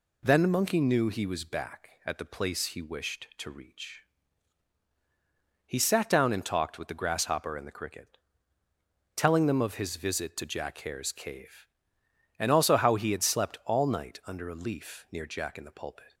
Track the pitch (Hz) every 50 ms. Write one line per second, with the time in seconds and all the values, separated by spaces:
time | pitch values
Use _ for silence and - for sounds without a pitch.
0 | _ _ _ _ - 131 139 156 170 185 180 180 196 190 - 165 147 127 123 120
1 | 113 110 98 113 104 92 92 82 80 78 - 78 65 - - - - - - _
2 | _ - 82 - - - - - 101 92 87 - - - - 90 82 76 82 71
3 | 69 - - - - _ - - - 76 69 71 64 - _ - - - - -
4 | _ _ _ _ _ _ _ _ _ _ _ _ _ _ _ _ _ _ _ _
5 | _ _ _ _ _ _ _ _ _ _ _ _ _ _ - 127 - - 214 226
6 | 208 - - 151 139 123 110 95 - - 98 82 78 - - - 82 - 85 80
7 | 90 85 85 82 - - 78 76 - 82 76 73 71 76 - - - 73 - -
8 | - _ _ _ _ _ _ _ _ _ _ _ _ _ _ _ _ _ _ _
9 | _ _ _ - - 156 160 165 160 147 139 131 120 104 - - 104 90 87 82
10 | 95 98 92 - 85 80 _ - - 73 - 82 76 71 - - - 80 71 67
11 | 69 - - - - 76 69 65 - - - - - _ _ _ _ _ _ _
12 | _ _ _ _ _ _ _ - 110 117 143 160 151 - 160 - - 123 113 104
13 | 110 110 101 95 - - - 120 104 - - - _ - 110 127 143 143 113 82
14 | 71 64 - - _ - 95 90 87 87 85 82 87 117 104 - - - - -
15 | - _ - 82 78 73 - 82 78 73 - - 71 73 _ - - 71 - -
16 | - - _ _